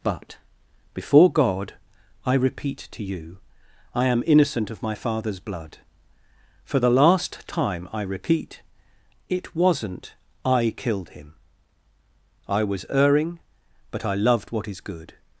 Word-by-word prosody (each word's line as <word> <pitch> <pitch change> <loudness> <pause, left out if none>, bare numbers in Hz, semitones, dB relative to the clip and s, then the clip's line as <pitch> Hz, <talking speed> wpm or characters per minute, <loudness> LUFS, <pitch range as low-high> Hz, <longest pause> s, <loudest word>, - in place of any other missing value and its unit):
But, - - -5 0.6
before 165 +6 +7
God, 100 - +1 0.5
I 125 - +2
repeat 135 +1 -1
to 110 - -8
you, 90 -3 -8 0.6
I 125 +1 +1
am 120 -1 +2
innocent 145 -9 +4
of 110 -5 -10
my 110 -1 -3
father's 110 -3 -4
blood! 85 -6 -10 0.8
For 135 - 0
the 125 -1 +4
last 165 +9 +4
time 90 - -3
I 110 - -4
repeat, 100 - -2 0.7
it 185 -1 -4
wasn't 160 - 0 0.3
I 125 -3 +2
killed 100 -8 -4
him! 75 +1 -18 1.1
I 100 +2 +1
was 100 -3 -3
erring, 145 +5 +3 0.5
but - - -6
I 100 -2 -1
loved 110 +2 +1
what 110 -2 -4
is 100 - -8
good. 80 -5 -11
115 Hz, 130 wpm, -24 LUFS, 100-140 Hz, 1.1 s, before